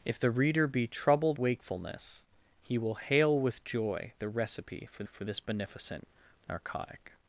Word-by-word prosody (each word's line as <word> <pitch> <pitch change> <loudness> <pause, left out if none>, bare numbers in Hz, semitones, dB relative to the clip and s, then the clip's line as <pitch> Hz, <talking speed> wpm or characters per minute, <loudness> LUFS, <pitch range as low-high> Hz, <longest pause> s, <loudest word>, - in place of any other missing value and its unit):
If 115 - -3
the 125 - +4
reader 155 +6 +4
be 125 -4 0
troubled 145 +3 +4
wakefulness, 125 -1 -3 0.4
he 120 - -1
will 110 -1 -2
hail 145 +4 +5
with 130 -3 -1
joy 115 +1 -3
the 105 - -4
recipe 115 +1 -4
for - - -11
for - - -11
this 105 0 -2
beneficent 105 -3 -4 0.4
narcotic. - - -8
120 Hz, 150 wpm, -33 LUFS, 110-145 Hz, 0.4 s, hail